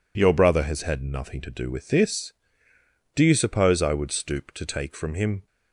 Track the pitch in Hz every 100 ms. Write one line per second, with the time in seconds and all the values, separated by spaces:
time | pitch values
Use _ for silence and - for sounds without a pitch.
0 | _ - 95 80 90 80 73 78 - 73
1 | 69 67 65 67 - 62 62 65 - 156
2 | 214 - - _ _ _ _ _ _ _
3 | _ - 160 151 110 104 95 90 76 73
4 | 73 - - 71 - - - - 71 -
5 | 80 85 107 101 _ _ _